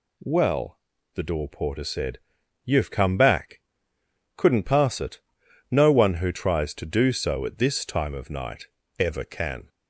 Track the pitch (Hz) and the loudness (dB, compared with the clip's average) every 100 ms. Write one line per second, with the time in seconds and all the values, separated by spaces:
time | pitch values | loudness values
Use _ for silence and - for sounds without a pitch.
0 | _ _ - 165 123 71 58 _ _ _ | _ _ -2 0 2 0 -6 _ _ _
1 | _ - 78 80 73 - 76 71 71 - | _ -8 -4 -4 -6 -4 -6 -4 -8 -6
2 | 65 60 _ _ _ _ - 135 - - | -6 -8 _ _ _ _ 0 0 0 0
3 | 95 95 131 90 - - _ _ _ _ | 2 4 4 4 -4 -20 _ _ _ _
4 | _ _ _ - 180 120 - 139 135 - | _ _ _ 0 2 2 2 2 2 -2
5 | - - _ _ _ _ _ 131 151 131 | -10 -10 _ _ _ _ _ 4 6 6
6 | 104 82 92 - 95 82 76 - 78 101 | 4 2 -2 -2 -2 0 -2 -6 -4 0
7 | 131 123 - 67 60 - 131 - - - | 0 0 -4 -2 -4 -2 -2 -2 -4 -4
8 | 76 69 69 71 60 - - _ _ - | -4 -6 -8 -8 -8 -12 -18 _ _ -4
9 | 87 71 - - 80 62 - _ | -4 -2 -10 -8 -8 -8 -16 _